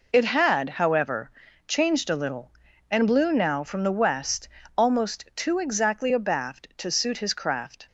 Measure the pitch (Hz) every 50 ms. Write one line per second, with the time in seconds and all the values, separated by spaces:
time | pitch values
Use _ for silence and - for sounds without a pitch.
0 | _ _ - 247 233 214 233 294 339 320 190 139 135 135 - - 175 165 160 156
1 | 147 139 127 110 117 - _ - - - _ _ _ - - - 320 330 330 269
2 | - - 165 143 143 135 135 123 - _ _ _ _ _ _ _ _ _ 202 226
3 | 233 214 240 269 311 339 320 240 180 156 147 143 147 - - 190 190 196 190 208
4 | 226 180 139 135 139 - - - - - - - - - _ - 226 247 247 240
5 | 226 202 - - - - _ - - 311 339 370 370 277 220 202 220 214 214 214
6 | 262 254 254 247 208 202 170 139 123 127 135 - - - _ - - 185 - -
7 | - 240 240 - 208 202 - - - 160 135 123 120 - - _ - _